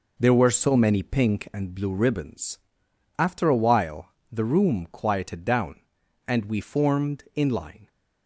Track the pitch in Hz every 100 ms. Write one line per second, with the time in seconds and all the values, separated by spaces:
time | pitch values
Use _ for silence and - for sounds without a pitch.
0 | _ _ 120 123 123 - 143 131 110 101
1 | - 139 120 104 - 101 95 90 98 95
2 | 123 101 71 - - - _ _ _ _
3 | _ - 175 - 165 120 113 117 82 78
4 | - _ _ 107 110 165 202 104 85 -
5 | 107 98 90 87 92 120 82 - _ _
6 | _ _ - 123 101 110 - 143 147 143
7 | 143 143 _ - 143 110 90 - - _
8 | _ _